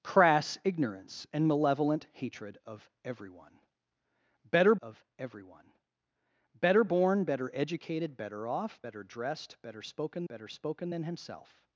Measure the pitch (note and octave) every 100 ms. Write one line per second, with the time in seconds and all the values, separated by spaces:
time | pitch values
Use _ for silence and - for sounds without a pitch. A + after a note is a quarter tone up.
0 | - G3 E3+ D3+ - - G3 E3+ B2 F#2+
1 | F#2+ - - D3+ D#3 D3 D3+ C#3 D3+ D3+
2 | - - B2 - G#2 G2+ - G#2+ _ _
3 | B2 A2+ G2 F2+ D2+ _ _ _ _ _
4 | _ _ _ _ _ E3+ F#3+ A3 A2+ G#2+
5 | _ - C3 G#2+ F#2 D#2+ - _ _ _
6 | _ _ _ _ _ _ F3 G3+ G#3 F3+
7 | F#3 G3+ D#3+ C3+ B2+ - D3 E3+ - D#3+
8 | E3 B2+ G#2 G#2 A2+ D3 G#3+ - A#2+ G#2+
9 | G2 A#2 B2 D3+ - - A2+ A2 - -
10 | D3+ F3+ F3 A2+ G#2+ - D3+ D#3 F3 E3+
11 | D#3+ E3+ - E2+ - _ _